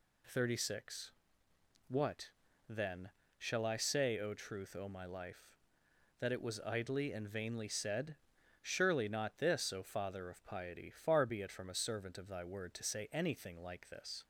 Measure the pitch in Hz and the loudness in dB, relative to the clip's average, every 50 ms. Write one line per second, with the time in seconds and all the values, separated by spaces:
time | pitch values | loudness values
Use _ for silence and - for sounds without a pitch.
0 | _ _ _ _ _ - - 131 123 120 120 110 - - 104 - - - - - | _ _ _ _ _ -4 2 2 4 4 2 0 0 -2 -2 -4 -6 -8 -10 -10
1 | - - - _ _ _ _ _ _ _ _ _ _ _ _ - _ - 127 139 | -10 -12 -14 _ _ _ _ _ _ _ _ _ _ _ _ -20 _ -2 2 2
2 | 147 120 90 - - - _ _ _ _ _ _ _ - 113 107 104 95 90 90 | 2 2 0 -4 -12 -16 _ _ _ _ _ _ _ -6 0 0 0 0 0 -4
3 | 92 95 _ _ _ _ _ _ - - 127 113 113 113 113 110 - - - 143 | -8 -12 _ _ _ _ _ _ -2 0 2 4 4 4 2 2 2 2 4 6
4 | 139 123 113 101 104 104 104 - - - 113 101 98 - - 87 98 101 98 92 | 6 6 4 2 0 -2 -2 -4 -6 -6 -4 -4 -4 -4 -4 -4 -4 -4 -4 -6
5 | 92 90 90 92 90 90 95 - - - - _ _ _ _ _ _ _ _ _ | -6 -6 -4 -4 -6 -6 -8 -12 -18 -20 -20 _ _ _ _ _ _ _ _ _
6 | - _ _ _ 127 120 123 - - 120 107 104 - 107 110 117 117 123 135 139 | -20 _ _ _ 0 0 0 2 0 -2 -2 -2 -2 0 0 0 0 2 0 0
7 | 143 143 - 107 107 104 107 110 110 113 117 113 107 101 - - - 107 101 117 | 0 0 -2 -4 -4 -2 -2 -2 -2 0 -2 -2 -2 -2 -2 -2 0 0 0 0
8 | 147 160 151 _ _ _ _ _ _ - - _ - - - - 185 190 170 139 | 0 -2 -8 _ _ _ _ _ _ -20 -20 _ -6 -4 4 4 6 6 6 4
9 | 110 101 107 110 110 107 - - 135 165 170 131 - - 95 95 92 - - 110 | 4 2 2 0 0 -2 -2 2 4 4 4 4 2 -2 -2 -4 -6 -2 0 0
10 | 101 98 92 95 90 90 87 - _ - 107 95 90 90 85 87 92 85 - - | 0 0 -2 -4 -6 -6 -8 -12 _ -6 -6 -4 -4 -4 -6 -8 -10 -12 -12 -2
11 | - - 160 156 135 113 120 101 98 92 - - 95 92 90 - - - 113 107 | 4 8 8 8 8 6 2 -2 -2 -4 -6 -8 -8 -6 -4 -2 0 0 -2 -2
12 | 95 92 87 101 90 101 95 90 87 87 95 101 92 87 - - - - - 107 | -4 -6 -8 -8 -8 -6 -4 -4 -4 -4 -4 -4 -4 -6 -8 -6 -4 -2 -2 -2
13 | 104 - - 151 175 170 120 - - 98 85 85 87 90 90 - - - - - | -4 -2 -2 0 2 2 0 -2 -6 -10 -10 -8 -8 -8 -8 -8 -10 -14 -14 -12
14 | - - - - - | -10 -10 -10 -8 -8